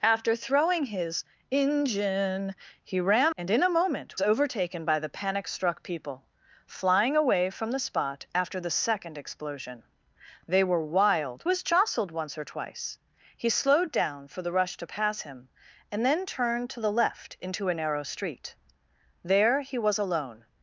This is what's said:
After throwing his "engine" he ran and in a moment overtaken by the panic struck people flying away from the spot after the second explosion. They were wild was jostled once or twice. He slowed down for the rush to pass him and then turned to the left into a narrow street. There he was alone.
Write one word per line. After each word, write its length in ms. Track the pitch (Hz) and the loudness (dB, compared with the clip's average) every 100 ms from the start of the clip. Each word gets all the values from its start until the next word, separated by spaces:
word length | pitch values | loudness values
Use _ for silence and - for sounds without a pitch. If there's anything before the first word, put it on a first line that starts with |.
After 320 | 226 220 226 | 2 2 2
throwing 500 | 226 - 269 330 349 | -2 2 2 4 0
his 380 | 262 202 170 165 - _ _ | 0 -2 -2 -4 -10 _ _
"engine" 1040 | 277 277 294 285 202 202 190 196 190 196 - - - | 2 2 2 2 0 0 2 0 0 -4 -8 -16 -20
he 160 | - 185 | -2 0
ran 360 | 180 220 302 320 | 4 4 4 0
and 120 | 175 | 0
in 140 | 226 | 2
a 120 | 359 | 4
moment 420 | 339 370 202 131 - | 4 2 0 -6 0
overtaken 640 | 202 226 285 226 180 170 | 2 4 2 0 -4 -2
by 140 | 165 156 | 0 0
the 160 | 147 | -2
panic 340 | - 196 196 - | -4 -2 -2 -6
struck 360 | - 180 165 | -2 -2 -2
people 420 | - 170 147 131 _ _ _ - _ | -6 -6 -6 -10 _ _ _ -20 _
flying 500 | - 185 185 240 302 | -2 2 4 4 2
away 360 | 294 185 185 | 4 2 2
from 180 | - 220 | -2 -4
the 160 | 262 - | -4 -2
spot 400 | 170 139 139 - | -2 -2 -6 -4
after 260 | 180 180 190 | -4 -2 -4
the 120 | 170 | -4
second 440 | - - 214 170 147 | -2 -2 -4 -4 -12
explosion. 680 | - - 151 139 131 123 _ _ _ _ - - - | -12 -8 -8 -8 -10 -12 _ _ _ _ -20 -20 0
They 160 | 185 | 2
were 200 | 190 175 | 4 2
wild 600 | 156 175 208 175 139 123 | 2 4 4 2 -2 -4
was 220 | 330 359 | -2 -2
jostled 480 | - 339 - - 185 | 2 2 2 0 -2
once 260 | 160 151 - | -4 -6 -8
or 60 | |
twice. 560 | 147 151 131 - - - _ _ - _ | -8 -8 -8 -10 -12 -12 _ _ -20 _
He 140 | 233 | -2
slowed 400 | 226 269 294 359 | 0 4 4 4
down 380 | 220 165 143 143 | 0 -2 -4 -10
for 140 | - | -6
the 100 | 175 | 0
rush 240 | 180 185 - | 0 0 -4
to 100 | 165 | -10
pass 360 | - 214 208 | -2 -2 -2
him 260 | 151 131 131 _ - - _ | -10 -14 -18 _ -20 -20 _
and 160 | 214 247 | 0 2
then 200 | 320 370 | 2 -2
turned 440 | - 240 240 240 | -2 -2 -2 -4
to 100 | - | -2
the 120 | 214 | 0
left 440 | 214 208 - - - | 2 0 -2 -20 -12
into 280 | 185 180 190 | -8 -4 -2
a 60 | |
narrow 300 | 165 156 147 | -2 -2 -2
street. 500 | 147 - 185 127 - - _ _ _ _ _ _ | -4 -6 -6 -8 -16 -20 _ _ _ _ _ _
There 360 | 170 196 220 277 | 2 4 4 2
he 180 | 269 247 | -2 0
was 200 | 214 208 | 0 0
alone. 460 | 196 165 131 113 _ _ | 0 -2 -2 -12 _ _